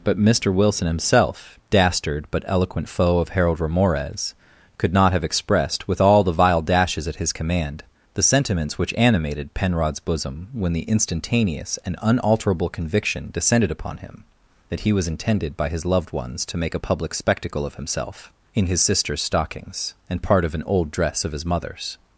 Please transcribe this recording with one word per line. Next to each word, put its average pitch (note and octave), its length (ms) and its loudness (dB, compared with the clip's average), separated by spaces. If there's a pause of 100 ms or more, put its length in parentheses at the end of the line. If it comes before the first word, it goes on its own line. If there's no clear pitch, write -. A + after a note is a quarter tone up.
But F#2+ 140 2
Mister G#2 340 4
Wilson G2 360 2
himself, E2 720 0 (100)
dastard F2 640 2
but E2 160 -2
eloquent F2+ 420 -2
foe F2 300 2
of E2 100 0
Harold E2+ 300 2
Ramorez, D#2+ 760 0 (460)
could F2 140 0
not F#2+ 180 6
have F2 120 2
expressed, - 640 0
with F#2+ 140 0
all G2+ 220 8
the F2+ 80 2
vile F2 320 4
dashes F2+ 440 2
at D#2+ 100 -6
his E2+ 140 -4
command, D#2+ 520 -4 (320)
the G2+ 80 0
sentiments F#2 560 0
which F2 180 -2
animated D#2 560 2
Penrod's E2 460 0
bosom D#2+ 540 -4
when F#2+ 200 -2
the E2+ 100 -2
instantaneous G#2 1000 -2
and - 160 -6
unalterable G#2+ 680 2
conviction D#2+ 640 -4
descended A#2 380 2
upon - 280 -8
him - 280 -16 (440)
that F2 120 -4
he G#2+ 120 2
was F#2 140 2
intended E2 500 -2
by D2+ 100 0
his D#2+ 160 -4
loved F2 300 0
ones C2 320 -6
to - 100 -12
make E2+ 180 -2
a E2+ 60 -4
public E2 380 -4
spectacle - 500 -2
of C#2+ 120 -8
himself - 540 -8 (220)
in G2 140 2
his F2+ 160 0
sister's - 380 0
stockings - 760 -4 (160)
and F2+ 120 -2
part F#2+ 220 4
of D#2 80 -2
an D#2+ 120 -6
old F2 260 0
dress - 340 -2
of D2+ 80 -4
his D2+ 120 -8
mother's. E2+ 540 -4 (180)